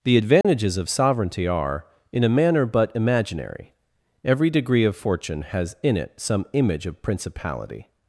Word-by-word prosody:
The 125 Hz, -1 st, +5 dB
advantages 115 Hz, -, +3 dB
of 90 Hz, -3 st, -4 dB
sovereignty 110 Hz, -10 st, +1 dB
are 75 Hz, -5 st, -3 dB, 0.2 s
in 120 Hz, 0 st, 0 dB
a 115 Hz, -, +4 dB
manner 155 Hz, +3 st, +4 dB
but 115 Hz, -2 st, +1 dB
imaginary: 110 Hz, -, -2 dB, 0.5 s
every 130 Hz, +6 st, +3 dB
degree 125 Hz, -7 st, +2 dB
of 105 Hz, -1 st, 0 dB
fortune 85 Hz, -6 st, -4 dB
has 90 Hz, +1 st, -5 dB
in -, -, +2 dB
it -, -, -8 dB
some 100 Hz, -4 st, -2 dB
image 110 Hz, -, 0 dB
of -, -, -10 dB
principality. -, -, -7 dB
115 Hz, 155 wpm, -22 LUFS, 90-130 Hz, 0.5 s, The